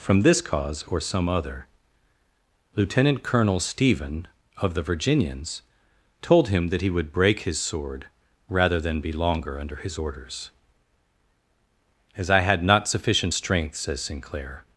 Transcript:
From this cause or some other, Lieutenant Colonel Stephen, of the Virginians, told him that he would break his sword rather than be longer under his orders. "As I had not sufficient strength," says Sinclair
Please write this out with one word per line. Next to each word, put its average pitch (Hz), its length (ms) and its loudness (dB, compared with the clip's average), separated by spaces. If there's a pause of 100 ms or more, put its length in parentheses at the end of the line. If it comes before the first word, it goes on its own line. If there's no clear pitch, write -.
From 98 220 4
this 175 180 6
cause 73 460 -4
or 85 120 -2
some 87 300 -2
other, 76 380 -4 (1080)
Lieutenant 127 460 2
Colonel 104 380 2
Stephen, 80 680 -2 (320)
of 92 140 0
the 87 80 -2
Virginians, 80 800 -2 (640)
told 160 260 6
him 85 200 0
that 87 120 -2
he 98 80 0
would 87 220 -2
break 98 300 2
his 80 180 -4
sword 69 480 -8 (420)
rather 90 320 4
than 80 180 -2
be 80 140 -6
longer 78 460 -2
under 73 160 -8
his - 240 -8
orders. 69 540 -10 (1600)
"As 92 140 -4
I 95 100 8
had 92 220 2
not 104 260 4
sufficient 101 460 0
strength," 82 420 0
says 71 260 -6
Sinclair 69 680 -10 (100)